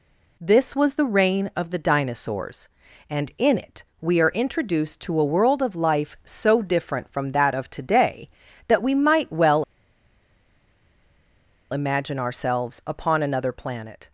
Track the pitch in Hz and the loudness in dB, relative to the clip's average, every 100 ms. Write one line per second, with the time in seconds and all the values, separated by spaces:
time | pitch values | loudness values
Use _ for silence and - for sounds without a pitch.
0 | _ _ _ _ 170 226 - 277 285 277 | _ _ _ _ 4 4 4 2 2 2
1 | 277 196 190 196 196 - 170 175 170 147 | 0 2 2 0 -2 -4 -4 -2 0 2
2 | 131 117 - 101 - - - _ _ - | 0 -4 -4 -6 -6 -8 -10 _ _ -20
3 | _ 147 143 - 269 240 - - - _ | _ -6 -6 0 0 0 -4 -16 -16 _
4 | 165 175 160 202 254 - 226 165 156 - | 0 2 2 2 -4 -4 -2 -2 -2 -6
5 | - 160 147 170 233 277 254 180 165 151 | -4 0 0 2 2 2 -2 0 0 0
6 | 151 - - - 214 226 185 175 - 131 | -4 -10 -8 -2 2 2 2 -2 -2 -8
7 | - - 135 139 143 131 127 - 131 233 | -6 -6 -2 2 2 0 -6 -12 0 2
8 | 160 - - _ - - - 202 240 277 | 2 -2 -20 _ -20 -20 0 2 2 2
9 | 294 320 277 160 160 151 147 _ _ _ | 4 2 0 2 4 4 0 _ _ _
10 | _ _ _ _ _ _ _ _ _ _ | _ _ _ _ _ _ _ _ _ _
11 | _ _ _ _ _ _ _ 139 143 139 | _ _ _ _ _ _ _ -4 -2 -2
12 | 139 135 123 123 131 123 123 - - 151 | -4 -6 -4 -2 -2 -2 -4 -8 -8 -6
13 | 170 156 143 135 127 - 135 120 110 104 | -2 0 0 -2 -4 -6 -10 -10 -12 -18
14 | - | -20